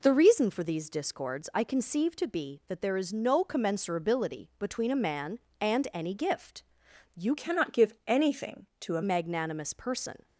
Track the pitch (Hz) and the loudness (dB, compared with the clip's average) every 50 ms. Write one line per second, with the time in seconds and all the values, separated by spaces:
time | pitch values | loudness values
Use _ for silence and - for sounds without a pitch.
0 | - 269 269 269 320 415 466 - 262 196 - - 170 165 160 156 156 - - 156 | 4 6 6 8 8 8 8 8 2 0 0 -2 -4 -2 -2 -4 -4 -4 -6 -6
1 | 147 - - - 135 127 127 143 160 - - - - - 262 269 226 - - 302 | -6 -6 -6 -6 -6 -6 -6 -8 -10 -4 -2 -2 -2 0 0 -2 -2 0 0 0
2 | 311 339 339 - 370 240 - 170 147 139 139 147 _ _ 190 - - 196 190 190 | 0 0 0 -2 -6 -4 -2 -6 -6 -6 -10 -14 _ _ -8 -4 -2 -2 0 -2
3 | 190 170 202 220 226 247 269 330 381 - - 277 220 202 208 196 - - 170 165 | -2 -2 -4 0 2 4 4 4 2 2 0 0 2 2 0 -2 -2 -4 -4 -2
4 | 151 214 240 262 214 156 135 110 104 _ _ _ 202 202 - - 226 240 269 277 | 0 0 2 2 0 -4 -4 -8 -12 _ _ _ -8 -6 -2 -2 0 0 0 0
5 | 220 160 147 143 143 156 208 247 _ _ _ _ 214 214 220 262 269 - - 175 | 0 0 -2 -4 -6 -6 -8 -10 _ _ _ _ 0 0 2 0 0 -2 -4 -4
6 | 160 175 196 208 302 392 - - - - _ - _ _ _ _ _ _ - - | -4 -4 -4 -2 -2 -2 -2 -2 -4 -20 _ -20 _ _ _ _ _ _ -20 -20
7 | - _ _ 170 170 226 302 - - - 339 349 285 - - 240 226 214 - _ | -20 _ _ -4 -2 -2 -2 -2 -2 -4 0 0 0 0 4 4 4 4 4 _
8 | _ - 233 269 311 294 - - - - - - 190 _ _ _ - - 170 165 | _ 0 2 4 4 2 0 -2 -8 -12 -12 -16 -20 _ _ _ -6 -4 -4 -2
9 | 202 196 180 175 170 170 170 165 160 160 156 156 147 - - - - 247 254 - | 0 0 0 0 0 -2 -4 -4 -2 -4 -4 -6 -8 -8 -10 -8 -6 -6 -4 -4
10 | - 131 - - _ _ _ | -6 -10 -12 -14 _ _ _